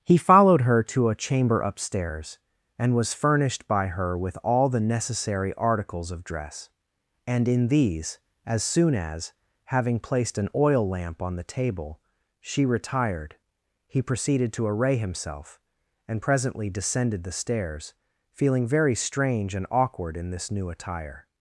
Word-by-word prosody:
He 175 -1 +7
followed 185 -1 +9
her 120 -2 +4
to 115 +1 +1
a 110 - 0
chamber 125 -3 +1
upstairs, 85 -5 -5 0.4
and 120 +1 +2
was 115 -3 +1
furnished 145 -3 +1
by 100 -3 +1
her 90 -1 -3
with 95 +1 -5
all 125 +4 +4
the 125 -2 0
necessary 110 -3 -1
articles 105 -6 -2
of 90 0 -10
dress; 75 -4 -10 0.6
and 120 -1 +1
in 125 0 +3
these, 115 - +1 0.3
as 115 -3 -1
soon 170 -4 +3
as, 80 -4 -6 0.3
having 125 -3 0
placed 120 -1 -2
an 100 -1 -2
oil 140 -8 +4
lamp 90 -1 -7
on 90 0 -5
the 85 - -8
table, 90 - -5 0.4
she 140 - -1
retired, 115 - -2 0.5
he 130 - -1
proceeded 125 -1 -1
to 115 - -2
array 125 +6 +1
himself, 85 - -7 0.5
and 110 -2 -5
presently 130 -4 -1
descended 105 0 -2
the 95 - -9
stairs, 90 -7 -5 0.4
feeling 130 -4 +1
very 150 0 +3
strange 115 -4 -1
and 95 -1 -4
awkward 115 -11 0
in 85 +1 -8
this 90 +2 -7
new 95 -3 -4
attire. 80 -4 -10
110 Hz, 150 wpm, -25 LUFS, 90-125 Hz, 0.6 s, followed